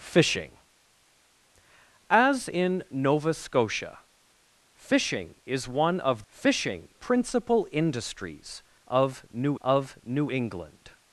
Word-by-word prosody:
Fishing. - - +2 1.5
As 255 +3 +5
in 180 0 0
Nova 145 +4 +1
Scotia, 155 - -2 0.7
fishing 275 -1 -1
is 125 -1 -4
one 160 +7 +1
of 130 -5 0
fishing 275 0 -1
principal 245 -2 +1
industries 120 - -4 0.2
of 130 +1 +1
New 135 +4 -2
of 135 +1 +1
New 140 +4 -2
England. 115 -9 -6
145 Hz, 90 wpm, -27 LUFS, 130-185 Hz, 1.5 s, As